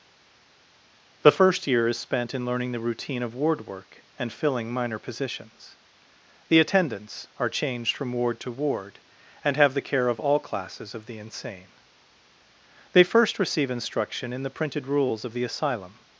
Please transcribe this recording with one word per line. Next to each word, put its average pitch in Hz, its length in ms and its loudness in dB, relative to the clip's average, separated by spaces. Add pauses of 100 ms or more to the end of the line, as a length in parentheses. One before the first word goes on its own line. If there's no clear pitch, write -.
(1200)
The 151 80 12
first - 360 2
year 120 200 2
is 117 120 -2
spent 123 340 -4
in 123 140 -4
learning 123 240 -2
the 120 80 -4
routine 117 420 -4
of 117 140 -4
ward 135 320 0
work 95 360 -14 (140)
and 120 160 -4
filling 120 400 -2
minor 120 240 -2
positions. - 800 -10 (720)
The 160 100 8
attendants 147 680 0 (100)
are 120 120 0
changed 123 460 -4
from 127 160 -4
ward 120 280 0
to 127 120 -8
ward, 117 500 -4 (420)
and 143 120 2
have 143 200 6
the 135 80 0
care 127 240 2
of 117 120 0
all 147 200 2
classes 101 560 -8
of 107 100 -10
the 110 140 -12
insane. 107 540 -12 (1200)
They 180 100 10
first 220 360 4
receive 156 300 0
instruction 120 640 -4
in 131 100 -6
the 131 60 -4
printed 131 380 -4
rules 131 360 0
of 113 100 -8
the 120 100 -2
asylum. 113 580 -4 (200)